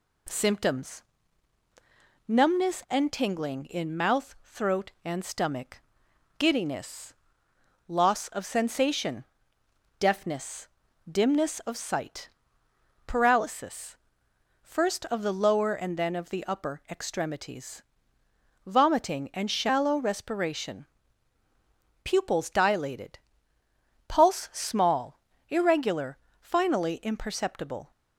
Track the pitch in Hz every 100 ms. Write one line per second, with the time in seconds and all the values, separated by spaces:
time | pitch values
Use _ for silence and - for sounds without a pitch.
0 | _ _ - - 208 202 180 131 - -
1 | _ _ _ _ _ _ _ _ _ _
2 | _ _ - 233 294 359 370 - - 262
3 | 285 - 226 175 147 135 143 175 165 160
4 | 175 262 - - - - 202 190 202 _
5 | 165 175 - - 165 135 127 - _ _
6 | _ _ _ _ 311 277 160 117 - -
7 | - _ _ _ _ _ _ _ - 170
8 | 180 208 - 202 190 233 226 - 269 285
9 | 185 117 - _ _ _ _ _ _ _
10 | 190 196 180 143 - - - _ _ _
11 | - 170 233 294 311 - - 233 - 147
12 | 110 - - _ _ _ _ _ _ _
13 | - 240 240 247 - - - - - -
14 | _ _ _ _ _ _ _ - 349 -
15 | 311 226 208 190 208 214 214 208 180 170
16 | 170 175 175 185 180 196 147 143 - 170
17 | - - 160 147 - 127 - - _ _
18 | _ _ _ _ _ _ - 220 294 294
19 | - 139 139 185 208 - 220 269 285 294
20 | 240 202 - 208 170 151 - 95 - _
21 | _ _ _ _ _ _ _ _ _ _
22 | - 381 381 170 160 - 190 202 139 120
23 | 98 - _ _ _ _ _ _ _ _
24 | _ - 339 - - - - 208 180 147
25 | 117 _ _ _ _ 320 349 330 240 160
26 | 135 - _ _ - 339 370 226 165 165
27 | 220 214 220 - 196 - 143 120 - _
28 | _